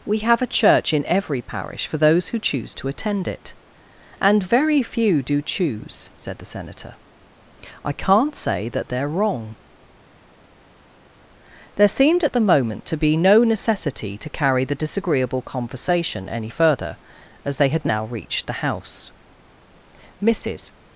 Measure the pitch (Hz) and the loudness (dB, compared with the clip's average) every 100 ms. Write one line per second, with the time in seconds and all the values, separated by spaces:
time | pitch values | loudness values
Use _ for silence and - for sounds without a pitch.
0 | - 214 214 233 247 - 208 139 - 151 | -2 -2 2 0 0 2 4 4 2 -2
1 | - 190 - 131 - 104 95 92 - 151 | 0 -2 0 -6 -4 -8 -8 -8 -6 2
2 | 156 170 - 226 - 131 113 - 135 - | 4 4 2 -2 -2 -4 -4 -6 -6 -4
3 | 214 202 165 92 - - - - - - | -4 -2 -4 -6 -10 -14 -20 -20 -20 -20
4 | - - 202 208 185 247 311 294 233 - | -20 -2 2 2 2 2 4 0 0 0
5 | 226 156 131 147 143 - 170 110 113 - | 2 2 0 -2 -2 -2 -2 -2 -4 -6
6 | - - - 98 - 101 82 - - - | -6 -8 -10 -6 -6 -6 -8 -12 -14 -16
7 | - - - - - - - - - - | -20 -20 -20 -20 -20 -20 -20 -10 -8 -4
8 | - 202 294 - - 95 113 131 - 127 | 2 4 4 0 0 0 -2 -4 -4 -4
9 | 143 165 208 131 107 110 _ - - - | -2 -2 -2 -2 -8 -14 _ -20 -20 -20
10 | - - - - - - - - - - | -20 -20 -20 -20 -20 -20 -20 -20 -20 -20
11 | - - - - - - - - 208 - | -20 -20 -20 -20 -20 -20 -14 2 4 6
12 | 277 349 302 247 214 151 117 101 - 151 | 6 4 2 2 4 4 2 -4 -4 0
13 | 151 156 180 214 233 220 - 208 - - | 2 4 6 6 6 4 2 2 0 -2
14 | 101 101 - - 143 131 131 143 156 - | -8 -8 -8 -2 0 2 0 -2 0 0
15 | 180 139 127 131 - 131 120 123 - 175 | 0 0 0 -2 -4 -6 -4 -2 0 0
16 | - 104 95 117 110 - 165 139 82 - | 0 -6 -6 -6 -8 2 2 2 -4 -10
17 | - - - - 143 139 139 156 - 107 | -20 -20 -20 -10 -6 0 0 0 -2 -2
18 | 110 117 - - - 117 147 98 - - | -4 -8 -6 -8 -6 -6 -4 -4 -6 -6
19 | - - - - - - - - _ - | -6 -12 -20 -20 -20 -20 -20 -20 _ -20
20 | - - 208 226 107 80 - - - | -20 -2 2 2 2 -2 -6 -8 -20